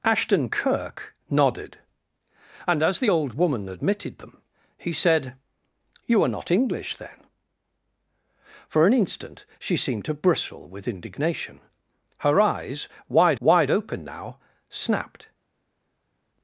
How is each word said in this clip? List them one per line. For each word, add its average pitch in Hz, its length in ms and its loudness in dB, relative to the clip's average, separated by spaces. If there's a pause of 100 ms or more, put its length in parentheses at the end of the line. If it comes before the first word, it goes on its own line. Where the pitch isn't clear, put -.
Ashton 190 460 2
Kirk - 640 -4 (140)
nodded; 139 480 0 (880)
and 160 140 2
as 175 180 0
the 233 120 2
old 156 260 0
woman 127 340 0
admitted 120 500 -4
them, - 220 -18 (360)
he 170 160 -6
said: 147 420 0 (720)
"You 220 160 4
are 135 60 2
not 107 240 -2
English, 190 440 0
then?" - 280 -16 (1400)
For 156 180 4
an 214 60 6
instant - 520 -2 (140)
she - 180 -2
seemed 120 280 -2
to 156 100 -2
bristle 92 540 0
with 98 180 -8
indignation; 117 720 -4 (600)
her 147 220 4
eyes, 127 460 -2 (220)
wide 151 320 4
wide 147 320 4
open 156 340 -2
now, 85 340 -12 (300)
snapped. - 600 -4 (1160)